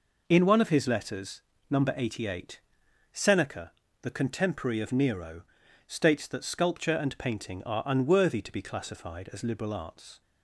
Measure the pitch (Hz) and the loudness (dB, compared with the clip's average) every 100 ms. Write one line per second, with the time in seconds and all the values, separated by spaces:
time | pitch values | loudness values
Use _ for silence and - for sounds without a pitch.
0 | _ _ _ 175 180 220 220 151 127 110 | _ _ _ 6 8 6 6 2 2 -2
1 | - 98 98 - _ _ _ 139 139 139 | -4 -10 -10 -16 _ _ _ 2 2 0
2 | 117 - 107 90 - - _ _ _ _ | -4 -4 -6 -6 -10 -20 _ _ _ _
3 | _ - - 190 143 92 82 _ _ _ | _ 0 4 4 2 -4 -14 _ _ _
4 | 131 - 135 - 190 147 127 110 107 127 | -10 -2 -4 0 -2 -2 -2 -2 0 0
5 | 139 95 82 82 - _ _ _ _ - | 0 -2 -8 -14 -18 _ _ _ _ 2
6 | 165 151 - 127 - - 175 175 - 156 | 4 2 -2 -8 -8 -2 -2 0 -2 0
7 | 147 - 131 107 - 92 - 110 143 135 | -2 -4 -4 -4 -6 -10 -6 -6 0 0
8 | 131 190 180 113 - 101 - 104 - 110 | 4 4 4 0 -6 -10 -6 -8 -8 -12
9 | 87 82 95 - 120 110 107 101 82 - | -10 -12 -12 -6 -4 -4 -6 -6 -10 -16
10 | - - _ _ | -20 -20 _ _